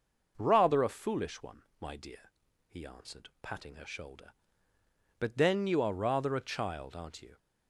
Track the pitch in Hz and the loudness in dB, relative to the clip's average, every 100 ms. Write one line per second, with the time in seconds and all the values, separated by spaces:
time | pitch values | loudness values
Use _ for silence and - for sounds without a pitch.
0 | _ _ _ - 117 220 175 143 120 - | _ _ _ -4 4 6 8 6 4 0
1 | - 196 87 - - - _ _ 78 71 | -4 -2 -4 -6 -14 -18 _ _ -10 -10
2 | 71 62 - _ _ _ _ 87 71 62 | -14 -18 -20 _ _ _ _ -12 -12 -14
3 | - 69 - _ - - 76 76 71 - | -18 -18 -18 _ -10 -10 -10 -14 -12 -12
4 | 73 67 - _ _ _ _ _ _ _ | -12 -16 -20 _ _ _ _ _ _ _
5 | _ _ 117 123 165 196 196 165 113 92 | _ _ -4 4 4 4 2 2 2 2
6 | 110 135 135 135 - - 104 80 67 82 | 2 2 0 -4 -4 -4 -4 -4 -10 -10
7 | 82 - 62 73 _ _ | -12 -14 -18 -20 _ _